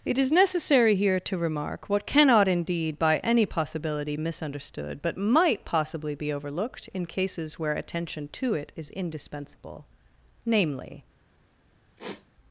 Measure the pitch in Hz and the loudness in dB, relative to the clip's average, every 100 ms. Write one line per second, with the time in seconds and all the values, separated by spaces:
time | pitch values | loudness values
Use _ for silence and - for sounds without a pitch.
0 | 254 247 262 320 381 349 - 269 226 196 | 0 0 4 6 4 4 4 6 6 4
1 | 202 185 - 180 165 151 156 165 - 202 | 4 2 0 -2 0 -2 -4 -6 -2 -2
2 | - 285 285 226 196 175 165 170 160 151 | 2 4 6 6 6 2 0 -2 -2 0
3 | 160 156 - 233 208 - 147 160 156 151 | 2 2 2 2 2 0 -2 -2 -2 -2
4 | 147 147 160 160 151 139 - - 143 143 | -2 -2 -4 -4 -6 -6 -8 -8 -8 -4
5 | 175 - 202 277 349 - - 165 151 156 | -4 -2 2 4 4 0 0 -2 0 -4
6 | 151 147 147 143 147 147 240 - - 190 | -6 -4 -4 -4 -4 -4 -6 -8 -10 -6
7 | 175 - 185 - 156 - 156 151 - 170 | -4 -4 -4 -4 -6 -4 -2 -2 -4 -6
8 | 170 - 147 - 254 165 - - 147 - | -6 -8 -10 -4 -2 -2 -4 -10 -10 -6
9 | 175 151 - 147 143 - - - - _ | -6 -6 -8 -10 -10 -14 -14 -16 -18 _
10 | _ _ _ _ 233 220 160 135 90 - | _ _ _ _ 0 2 2 -2 -8 -14
11 | _ _ _ _ _ _ _ _ _ _ | _ _ _ _ _ _ _ _ _ _
12 | - - _ _ _ | -14 -14 _ _ _